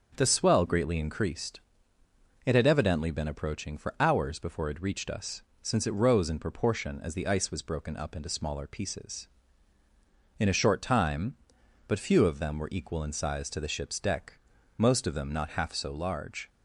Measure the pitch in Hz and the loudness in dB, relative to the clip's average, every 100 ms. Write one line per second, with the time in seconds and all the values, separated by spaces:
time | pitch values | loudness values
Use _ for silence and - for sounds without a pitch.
0 | _ - - - 185 135 87 87 78 82 | _ 0 2 4 6 6 6 2 2 0
1 | 78 - 101 73 - - _ _ _ _ | -2 -2 -2 -2 -12 -14 _ _ _ _
2 | _ _ _ _ - 123 123 151 101 82 | _ _ _ _ 2 6 6 6 4 2
3 | 82 78 76 73 78 76 - 76 - - | 0 -2 -4 -2 -4 -4 -8 -8 -8 0
4 | 156 131 71 - 90 - 76 73 95 - | 2 2 0 -4 -8 -4 -4 -2 -4 -4
5 | - - - - _ _ - 110 110 101 | -6 -8 -10 -14 _ _ -4 -2 -2 2
6 | 123 117 82 78 82 - 120 110 - 71 | 4 4 2 -2 -6 0 0 0 -4 -6
7 | - 87 90 98 - 82 - 78 - 78 | -6 -4 0 0 0 -6 -6 -6 -6 -8
8 | 76 78 76 - 80 71 71 - 101 - | -8 -8 -8 -4 -4 -4 -8 -8 -8 -8
9 | - - - _ _ _ _ _ _ _ | -12 -14 -14 _ _ _ _ _ _ _
10 | _ _ _ - 104 92 117 95 - 123 | _ _ _ 0 2 4 4 2 2 2
11 | 82 71 107 - _ _ _ _ - 104 | 2 0 -4 -8 _ _ _ _ -4 -4
12 | - 190 92 73 78 76 78 92 - 82 | 4 6 6 2 -6 -4 -4 -6 -4 -4
13 | 76 73 78 71 71 - 76 - 71 - | -4 -4 -4 -4 -6 -6 -6 -6 -6 -4
14 | 98 76 - - _ _ _ - 113 131 | -2 -2 -6 -20 _ _ _ 4 4 4
15 | 90 73 69 76 76 - 80 - 73 73 | 0 -4 -2 -4 -2 -2 -4 -4 -6 -4
16 | 90 78 - - - _ | -4 -4 -8 -12 -14 _